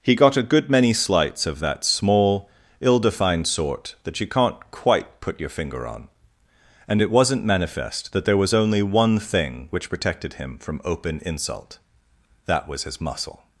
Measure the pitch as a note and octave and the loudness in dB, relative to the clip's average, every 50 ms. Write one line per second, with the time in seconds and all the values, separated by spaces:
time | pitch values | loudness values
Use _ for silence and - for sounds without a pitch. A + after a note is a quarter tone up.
0 | _ C3 B2 A2+ C#3+ C#3 C3+ C3+ A#2 A2 D3+ D#3 D3 C#3+ C3+ C3 B2 A#2 A2+ - | _ 2 4 6 6 6 6 2 0 4 2 2 4 4 2 4 4 4 2 0
1 | - - F#2+ E2+ D2+ - - - - E2 D2 D2 D#2+ D2+ C#2 - - - - - | 0 2 2 2 2 0 -2 -4 -6 -6 -4 -4 -4 -4 -4 -2 -2 -4 -2 0
2 | G2 G2+ G2+ G#2 G2+ G2+ G2+ G2 - _ _ _ _ _ _ _ - B2+ B2 A#2+ | 2 4 4 4 4 4 2 0 -4 _ _ _ _ _ _ _ 2 2 2 4
3 | A2 A2 - - G2+ F#2 F2 E2 D#2+ - - - D#2+ C#2+ C2 - _ - - _ | 2 0 0 0 0 0 0 0 -2 -2 -2 -2 -2 -4 -4 -6 _ -18 -20 _
4 | _ - D#2+ - A2 - - C3 B2 G#2 - - - _ - - - B2 A2 F2 | _ -10 -6 -6 -8 -4 0 0 0 0 -2 -6 -18 _ -20 -2 2 2 2 2
5 | - - _ _ - G2 - - D#2+ C#2+ - - D#2+ C#2+ B1+ B1+ A#1+ A#1 A1+ A1 | 0 -6 _ _ -10 -10 -8 -8 -10 -10 -8 -8 -8 -8 -8 -8 -10 -10 -12 -14
6 | A1 - _ _ _ _ _ _ _ _ _ _ _ _ _ _ _ - G#2+ G#2+ | -16 -20 _ _ _ _ _ _ _ _ _ _ _ _ _ _ _ -2 0 2
7 | G#2+ F#2 G#2+ B2 C3 B2+ C3+ B2 - G#2+ G2 F2+ F2+ D#2+ - D#2 B1 A1+ - - | 2 4 4 4 4 4 0 -2 0 0 0 0 0 -2 -4 -8 -8 -8 -10 -12
8 | - - - G2 - - G2+ G2 G2 F#2 A2+ A2 A2 G#2+ G#2+ G2+ G2+ G2 G2 A2+ | -12 -4 -4 0 2 2 2 2 2 4 4 2 4 4 2 2 0 2 2 4
9 | A2+ A2+ A2 G#2 - - - F#2 D#2 C2 B1 B1+ C2+ - - F2+ - - - - | 4 4 2 0 0 0 0 0 0 -2 -6 -12 -12 -8 -8 -8 -6 -6 -8 -4
10 | - G2 D#2+ - - - - - C#2+ C2 A#1+ - - - D#2 C#2+ - F2+ E2+ - | -4 -4 -4 -4 -10 -12 -10 -10 -12 -12 -12 -12 -10 -8 -8 -6 -4 -4 -6 -4
11 | - E2+ D#2 D2+ - F2+ D#2+ D2 - - - G1+ - _ - _ _ _ _ _ | -4 -6 -6 -6 -6 -6 -6 -6 -6 -8 -8 -10 -12 _ -20 _ _ _ _ _
12 | _ _ _ _ _ _ _ _ _ - F2 C#2+ - D2+ C#2+ C2+ - D#2 C#2+ - | _ _ _ _ _ _ _ _ _ -2 -2 -2 -2 -6 -10 -8 -8 -10 -10 -8
13 | E2 D2 - - - - - _ _ _ _ _ | -8 -8 -6 -8 -10 -12 -12 _ _ _ _ _